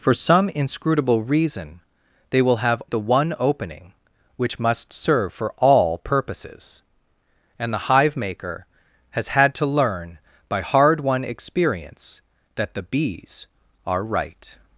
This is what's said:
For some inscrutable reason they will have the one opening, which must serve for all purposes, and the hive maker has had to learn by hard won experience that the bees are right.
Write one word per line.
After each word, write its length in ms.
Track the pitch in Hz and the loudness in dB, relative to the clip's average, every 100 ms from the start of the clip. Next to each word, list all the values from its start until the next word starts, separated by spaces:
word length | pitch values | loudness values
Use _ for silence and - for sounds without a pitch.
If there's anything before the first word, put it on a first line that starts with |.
For 140 | - | 2
some 340 | 123 - 175 196 | 0 4 2 2
inscrutable 720 | 151 139 - 160 156 131 113 | -2 -4 -2 0 0 2 0
reason 580 | 113 151 160 101 78 82 _ _ _ _ _ | 2 0 0 -4 -14 -18 _ _ _ _ _
they 100 | 127 | 2
will 160 | 127 117 | 4 2
have 240 | 120 120 | 2 -2
the 160 | - 113 | -2 -4
one 340 | 104 127 156 165 | 2 2 2 0
opening, 540 | 131 143 90 87 92 _ _ _ _ - | -2 -2 -8 -12 -18 _ _ _ _ -4
which 200 | 123 - | -4 0
must 360 | 117 117 - | 0 0 -4
serve 400 | - - 139 95 | -6 0 0 0
for 200 | - 110 - | -4 -8 2
all 400 | 131 135 85 85 | 6 6 4 -2
purposes, 840 | - 139 - 90 - - - - _ _ _ _ _ _ _ _ | -2 -2 -2 -10 -10 -16 -20 -20 _ _ _ _ _ _ _ _
and 140 | 117 | -6
the 160 | 107 - | -4 2
hive 240 | 131 147 | 4 4
maker 520 | 143 101 90 90 87 - _ _ _ _ | 0 -6 -6 -10 -10 -14 _ _ _ _
has 180 | - - | -6 0
had 240 | 139 139 | 4 2
to 100 | - | 2
learn 540 | 143 147 123 92 85 85 _ _ _ | -2 0 0 -2 -10 -16 _ _ _
by 140 | 101 | -6
hard 400 | 92 135 147 156 | 2 4 4 4
won 240 | 135 127 | 0 -2
experience 960 | 127 117 - - 170 92 73 - - - _ _ _ | -4 -8 -6 -2 -2 -2 -10 -14 -16 -16 _ _ _
that 180 | - 104 | -6 -6
the 100 | - | -6
bees 640 | 90 135 147 82 - - - _ _ _ | -4 -2 -2 -6 -12 -14 -16 _ _ _
are 200 | - 92 | -4 -4
right. 540 | 110 101 76 _ - - _ | -2 -2 -4 _ -20 -20 _